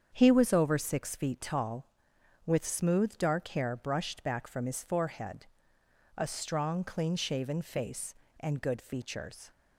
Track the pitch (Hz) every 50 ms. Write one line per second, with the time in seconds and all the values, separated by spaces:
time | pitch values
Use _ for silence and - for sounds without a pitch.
0 | _ _ - - 247 254 254 254 247 - - 175 160 147 156 147 - - - 139
1 | - - - - - 135 123 _ - - 156 139 117 110 117 123 - _ _ _
2 | _ _ _ _ _ _ _ _ - - 165 156 - - - - 175 170 175 185
3 | 214 220 - _ 180 160 151 175 - - - 151 131 120 123 120 - 139 139 156
4 | - - - - _ 139 120 117 - - - 131 123 131 127 - - - 180 170
5 | 165 156 - - 113 95 - - - - _ _ _ _ _ _ _ _ _ _
6 | _ _ - - 156 - - - - - 165 156 147 156 165 180 185 - - -
7 | 160 160 180 175 - - 151 131 131 127 147 170 - - - 143 120 - 123 -
8 | - - - - _ _ _ - - 156 147 139 - 143 123 113 - - - 127
9 | 120 - - - - 80 - - - - _ _ _ _ _